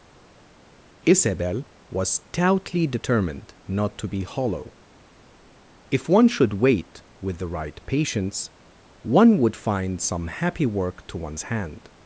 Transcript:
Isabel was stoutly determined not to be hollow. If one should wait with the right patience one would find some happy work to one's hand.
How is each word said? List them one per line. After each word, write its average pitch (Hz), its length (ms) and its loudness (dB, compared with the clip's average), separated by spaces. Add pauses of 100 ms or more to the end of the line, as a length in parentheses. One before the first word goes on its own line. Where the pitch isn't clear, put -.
(1040)
Isabel 101 580 2 (260)
was - 320 -4
stoutly 180 680 0
determined 110 640 -2 (140)
not 101 300 -2
to 104 100 -8
be 98 140 -4
hollow. 95 500 -6 (1200)
If 135 160 0
one 220 200 6
should 107 260 2
wait 101 480 0 (180)
with 92 180 -6
the 90 100 -6
right 78 380 -8
patience 113 640 -4 (520)
one 202 360 6
would 117 180 2
find 95 440 -2
some 85 280 -4
happy 165 380 -2
work 95 420 -4
to 95 100 -10
one's 78 260 -8
hand. 95 480 -8 (160)